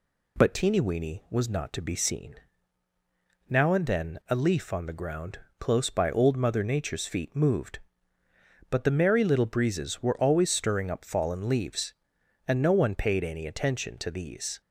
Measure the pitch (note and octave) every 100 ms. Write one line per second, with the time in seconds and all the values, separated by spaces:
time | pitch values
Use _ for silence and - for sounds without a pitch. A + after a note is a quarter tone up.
0 | _ _ _ - A2+ - F#3 G#3+ G#2+ E2+
1 | D#2+ E2+ _ A#2 A#2+ G2 - - E2 F2+
2 | - C#2+ - - _ _ _ _ _ _
3 | _ _ _ _ _ B2+ D3+ F#3+ D3+ F2+
4 | E2 E2 - B2 D#3 F3 - F2+ E2 E2
5 | F2 D#2 E2+ - - _ - A#2 - -
6 | E2+ F2 C3+ C3 B2 A2+ G2+ C#3+ - -
7 | - G2 D#2+ C#3 D3 G2 - - - _
8 | _ _ _ _ _ _ - C3 C#3 C#3
9 | F3+ A3+ G#3 C3 A2+ A#2+ A#2+ F2+ C#2 -
10 | B2 - C3 D#3+ F3+ - A2 G2+ F#2 F2
11 | - G2 E2 F2+ G#2+ C3 F#2 - - _
12 | _ _ _ _ - B2+ D3+ G3 B2+ F#2+
13 | A2 F#2+ E2+ D#2+ D#2 - C#3 B2+ - A#1
14 | - E2+ D#2+ A1 - - _